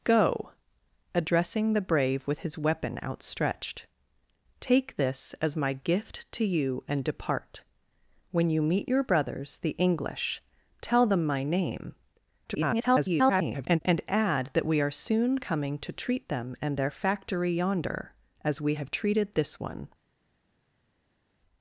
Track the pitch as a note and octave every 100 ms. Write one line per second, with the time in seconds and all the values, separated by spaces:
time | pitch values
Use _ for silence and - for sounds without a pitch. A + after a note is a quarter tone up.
0 | - A3+ E3+ - - _ _ _ _ _
1 | _ F3+ E3 E3+ F3+ A3 A3 G#3+ F#3 D#3
2 | C3+ C3+ - D3 D#3 D#3 D3+ D#3+ - -
3 | - - - - C#3+ - - - - _
4 | _ _ _ _ _ _ - B3+ C4 -
5 | C3 C3+ - - D#3+ D3+ C#3 C3+ - F#3
6 | - - - - G#3+ E3+ C3+ B2+ - C#3+
7 | C3+ - - C#3 - - _ _ _ _
8 | _ _ _ E3+ E3+ D#3 D3+ F#3 - C4
9 | C4 E3+ C3 - C#3+ - E3 - F3+ E3+
10 | C3 - - - _ _ _ _ - A#3+
11 | A#3+ F#3+ D#3 C3+ C#3 F3+ D#3+ - - -
12 | _ _ _ _ - - D#3 A3+ B3+ B3+
13 | E3 E3+ C4 F#3+ D3+ C#3+ B2 E3 - E3
14 | - G#3+ G#3+ C#3 B2+ E3+ D#3 D#3 C#3+ -
15 | - A3 B3 C4 - D#3+ C#3+ C#3+ - -
16 | - B3+ - C3 A#2+ - D3+ C#3 C#3 -
17 | F#3+ G3+ - F3+ F3 E3+ F3+ G3 - -
18 | - _ _ _ D3+ C#3+ D3 D3+ C#3 -
19 | G#3 G#3 G#3 - D3 - - - C#3+ _
20 | _ _ _ _ _ _ _ _ _ _
21 | _ _ _ _ _ _